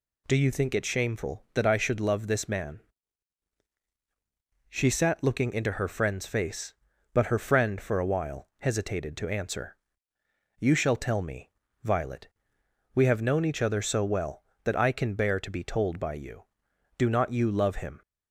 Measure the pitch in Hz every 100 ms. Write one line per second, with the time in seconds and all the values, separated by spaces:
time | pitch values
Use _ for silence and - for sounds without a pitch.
0 | _ _ - 135 139 - 135 107 - 127
1 | 120 110 65 85 _ - 110 110 - 110
2 | 104 104 107 107 - 101 76 85 _ _
3 | _ _ _ _ _ _ _ _ _ _
4 | _ _ _ _ _ _ _ - 135 -
5 | 165 - 135 - 123 113 107 - 95 -
6 | 110 95 - 113 82 - - _ _ _
7 | _ 120 117 113 - 135 113 98 - 98
8 | 92 95 76 67 - _ 135 107 - 92
9 | 76 76 82 104 92 - - _ _ _
10 | _ _ _ _ _ _ 120 151 143 120
11 | - 107 85 65 - _ _ _ 107 92
12 | 69 64 - _ _ _ _ _ _ 127
13 | 131 113 113 151 160 147 113 107 - 110
14 | 101 101 78 - _ _ - - 127 -
15 | 117 104 104 95 - 92 82 113 101 92
16 | 87 76 65 58 _ _ _ _ _ -
17 | 120 117 127 123 117 101 101 - 80 80
18 | _ _ _